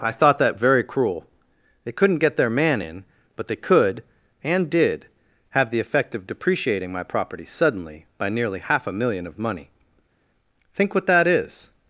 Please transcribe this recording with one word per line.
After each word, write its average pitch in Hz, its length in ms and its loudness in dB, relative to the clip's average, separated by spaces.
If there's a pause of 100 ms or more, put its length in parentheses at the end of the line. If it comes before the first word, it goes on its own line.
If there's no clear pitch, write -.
I 113 100 -2
thought 143 280 4
that 117 200 0
very 127 240 4
cruel. 104 420 -2 (580)
They 123 80 -10
couldn't 196 260 2
get 151 180 0
their 127 140 2
man 135 320 0
in, 82 240 -10 (320)
but 92 120 -8
they 110 80 -4
could 117 480 2 (400)
and 175 260 -2
did 131 380 0 (440)
have 127 200 2
the 117 80 0
effect 131 360 -2
of 92 120 -10
depreciating 101 640 -2
my 90 120 -6
property 87 420 -6
suddenly 87 600 -2 (120)
by 101 120 -4
nearly 107 300 -4
half 143 280 -4
a 95 60 -6
million 101 340 -4
of 78 100 -14
money. 101 340 -6 (1000)
Think 202 200 0
what 190 140 0
that 175 200 6
is!" - 440 0 (180)